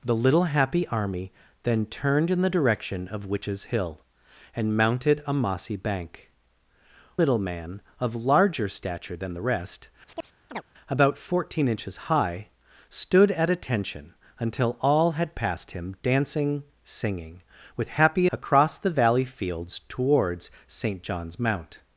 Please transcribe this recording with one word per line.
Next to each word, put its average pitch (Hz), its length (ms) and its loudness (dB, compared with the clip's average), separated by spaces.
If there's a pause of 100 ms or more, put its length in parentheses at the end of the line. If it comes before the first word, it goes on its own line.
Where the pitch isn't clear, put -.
The 117 120 0
little 131 300 4
happy 165 420 0
army 98 440 -2 (300)
then 113 240 2
turned 147 460 0
in 180 100 0
the 185 80 2
direction 113 580 0
of 104 200 -8
Witch's 98 380 -4
Hill, 92 360 -4 (540)
and 110 200 0
mounted 123 520 2
a 143 60 -4
mossy 107 420 -2
bank; 95 560 -6 (880)
little 135 220 4
man' 87 420 -6 (180)
of 120 140 -2
larger 131 540 2
stature 87 480 -6
than 90 180 -6
the 87 80 -6
rest, 104 480 -4 (1000)
about 143 260 4
fourteen 160 520 -2
inches 107 280 -4 (160)
high, 104 360 -2 (420)
stood 190 400 4
at 165 180 0
attention 101 640 -4 (260)
until 117 440 -2
all 156 300 4
had 156 220 -4
passed 92 360 -4
him 90 320 -8
dancing, 143 640 0 (200)
singing, 90 580 -6 (340)
with 113 100 -2
happy 165 460 2
across 147 420 2
the - 140 -2
Valley 131 340 4
fields 87 640 -6
towards 120 640 0 (160)
Saint 98 340 -4
John's 85 380 -6
Mount." 104 400 -2 (180)